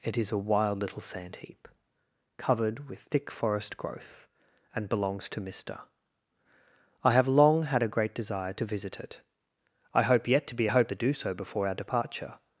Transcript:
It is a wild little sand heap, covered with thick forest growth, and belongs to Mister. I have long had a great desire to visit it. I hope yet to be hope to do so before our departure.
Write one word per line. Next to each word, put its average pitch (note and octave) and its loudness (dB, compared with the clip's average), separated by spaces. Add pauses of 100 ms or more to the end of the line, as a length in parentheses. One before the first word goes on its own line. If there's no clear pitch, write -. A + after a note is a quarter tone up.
It - -2
is A2+ 0
a G#2 -2
wild G#2 4
little G2+ -4
sand F2+ -8
heap, - -18 (720)
covered A#2 0
with A2+ -12
thick - -2
forest G#2 -2
growth, - -12 (460)
and G#2+ -4
belongs G2 0
to - -6
Mister. - -8 (1200)
I B2+ 6
have B2+ 6
long D3 6
had C3+ 2
a A2 -2
great A2 0
desire G2 -4
to A2+ -4
visit G2 -6
it. - -14 (720)
I B2 4
hope A#2 4
yet B2+ 2
to B2 -10
be A#2 2
hope A#2 4
to - -4
do B2 2
so G2+ -4
before G2 -4
our F#2+ -2
departure. - -6 (220)